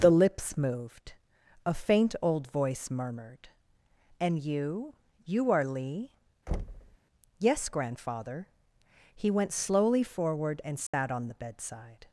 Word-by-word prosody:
The 175 Hz, -, +12 dB
lips 185 Hz, +2 st, +5 dB
moved; 125 Hz, -5 st, -3 dB, 0.5 s
a 175 Hz, -1 st, +1 dB
faint 220 Hz, +6 st, +4 dB
old 160 Hz, -5 st, +2 dB
voice 130 Hz, -1 st, -1 dB
murmured: 125 Hz, -2 st, -7 dB, 0.7 s
"And 170 Hz, -2 st, +1 dB
you 150 Hz, -, -3 dB, 0.3 s
you 230 Hz, +8 st, +2 dB
are 140 Hz, -, +5 dB
Lee?" 135 Hz, -, -6 dB, 1.2 s
"Yes 255 Hz, +7 st, +4 dB
grandfather" 125 Hz, -, -5 dB, 0.7 s
He 210 Hz, -, +1 dB
went 200 Hz, -2 st, +2 dB
slowly 215 Hz, +8 st, +4 dB
forward 155 Hz, -8 st, -2 dB
and 145 Hz, -3 st, -5 dB
sat 135 Hz, -2 st, -1 dB
on 120 Hz, -1 st, -4 dB
the 115 Hz, -, -14 dB
bedside. 115 Hz, 0 st, -10 dB
150 Hz, 120 wpm, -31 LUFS, 125-190 Hz, 1.2 s, The